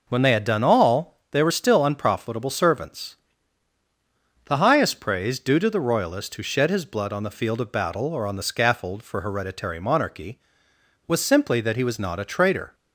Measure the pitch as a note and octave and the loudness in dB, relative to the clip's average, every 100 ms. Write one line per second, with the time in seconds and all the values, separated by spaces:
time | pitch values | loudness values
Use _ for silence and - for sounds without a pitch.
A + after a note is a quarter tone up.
0 | _ B2 C3 A2 G#2 G#2+ C3 B3 D3 B2+ | _ 2 4 4 2 2 4 6 6 4
1 | E3+ _ _ D3 D#3 - B3 G#3+ C#3+ C#3+ | -2 _ _ 0 2 2 4 4 4 2
2 | A#2 F#2+ - A2+ C3 - F3 C#3+ D#2 - | 0 0 -4 -6 -6 2 2 2 -6 -14
3 | - - _ _ _ _ _ _ _ _ | -16 -18 _ _ _ _ _ _ _ _
4 | _ _ _ _ _ C#3 G3+ D4 - - | _ _ _ _ _ 2 4 4 2 -2
5 | - F#2 G#2 C3 - D3+ A3 G#3+ B2 A#2 | -4 -2 -2 -4 2 2 2 -2 0 0
6 | F2 F#2 - - - - D3 G3 D3 G#2+ | -2 -8 -10 -10 -4 0 0 0 -4 -6
7 | G2+ G2+ G#2 - A2+ A#2 A#2 A2 F2 F#2+ | -4 -4 -6 -4 -4 -2 -4 -2 -4 -4
8 | C#3 D#3+ G#2 G2 - - A#2+ A#2 F#2 G2+ | -6 -4 -4 -4 -6 0 0 0 -4 -10
9 | - G2+ G#2 G2 F#2+ - F#2+ E2 G2+ D#3 | -8 -6 -6 -6 -8 -8 -8 -6 -2 -2
10 | G2+ - E2+ - _ _ _ _ _ _ | -2 -8 -14 -16 _ _ _ _ _ _
11 | - E3 - C#4+ C#4+ A#2+ A2+ A2+ B2 A2 | -4 -4 4 2 4 0 0 -2 -2 -2
12 | F#2+ F2 G2+ - F#3 C#3+ - _ _ | -6 -6 -6 0 2 2 -8 _ _